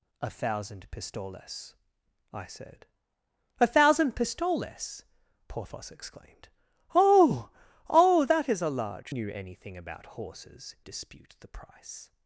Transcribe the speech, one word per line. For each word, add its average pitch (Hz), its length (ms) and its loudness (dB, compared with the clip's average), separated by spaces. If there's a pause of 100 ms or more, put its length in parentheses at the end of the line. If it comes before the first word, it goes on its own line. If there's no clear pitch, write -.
(180)
"'A 123 120 -6
thousand 107 580 -8
pistoles,' - 840 -12 (580)
I 95 140 -10
said." - 400 -18 (720)
"A 240 80 6
thousand 294 480 4
pistoles!" - 880 -6 (420)
Porthos - 440 -12
exclaimed. - 580 -20 (460)
"Oh! 349 560 6 (360)
oh! 339 380 6
that 320 240 0
is 185 140 -2
a 160 80 0
large 104 420 -6
knew 113 200 -4
anything 95 480 -12
about 85 300 -14
horses - 760 -16
dispute - 560 -18
the - 80 -20
price." - 600 -18 (160)